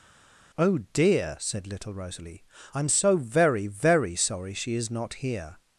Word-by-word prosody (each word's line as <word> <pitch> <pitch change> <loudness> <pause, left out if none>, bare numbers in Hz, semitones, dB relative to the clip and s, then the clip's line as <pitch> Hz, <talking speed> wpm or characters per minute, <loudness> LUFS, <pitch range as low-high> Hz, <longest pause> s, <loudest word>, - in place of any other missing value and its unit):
'Oh 175 0 +3
dear!' 180 +8 +2
said 100 -3 -4
little 100 +1 -11
Rosalie; 90 -1 -13 0.3
'I'm 140 +2 -3
so 195 +7 +5
very, 130 - +2
very 110 - +2
sorry 95 +1 -1
she 115 +4 -5
is 115 -1 -3
not 115 -1 -7
here!' 115 - -8
115 Hz, 145 wpm, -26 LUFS, 100-150 Hz, 0.3 s, so